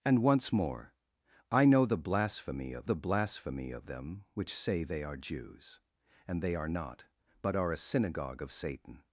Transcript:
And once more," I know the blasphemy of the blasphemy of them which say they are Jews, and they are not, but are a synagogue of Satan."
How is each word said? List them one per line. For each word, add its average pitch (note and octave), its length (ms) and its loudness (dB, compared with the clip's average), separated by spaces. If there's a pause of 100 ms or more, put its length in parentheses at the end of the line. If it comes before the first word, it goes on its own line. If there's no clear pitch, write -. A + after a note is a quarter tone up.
And B2+ 200 6
once C#3 280 4
more," C#2 420 0 (580)
I C3+ 140 6
know C3+ 200 10
the G#2 120 2
blasphemy D#2 760 -2
of B1 140 -8
the G#2 120 0
blasphemy D2+ 760 -2
of A#1+ 140 -10
them C2+ 480 -10
which - 200 -4
say F2 300 -2
they D#2 200 -4
are D2 140 -8
Jews, A#1+ 640 -12 (480)
and F2 140 -2
they F2 140 0
are D#2 140 -2
not, D#2+ 360 -6 (360)
but G2 140 0
are F#2 160 2
a E2 60 0
synagogue D2+ 640 -2
of C#2+ 100 -8
Satan." C2+ 520 -10 (100)